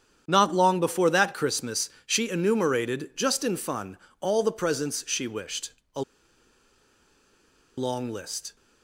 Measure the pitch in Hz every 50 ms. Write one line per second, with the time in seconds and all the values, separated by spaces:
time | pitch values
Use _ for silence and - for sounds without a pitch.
0 | _ _ _ _ _ - 175 196 202 - 185 185 180 185 185 180 170 160 - 185
1 | 180 165 160 185 202 190 - - 151 135 - - - 120 110 - - - - -
2 | _ - - 214 233 214 185 170 175 202 226 220 185 151 131 120 117 117 127 139
3 | 147 - _ - 214 269 254 - 302 233 185 156 - - 139 113 98 95 92 -
4 | - _ _ _ - 185 208 226 220 220 220 - 180 165 151 131 147 143 135 -
5 | - - - - 135 117 107 107 92 80 - - - - _ _ _ _ _ 139
6 | 135 _ _ _ _ _ _ _ _ _ _ _ _ _ _ _ _ _ _ _
7 | _ _ _ _ _ _ _ _ _ _ _ _ _ _ _ 131 127 127 123 123
8 | 127 120 110 101 82 - - - - - _ _ _ _ _ _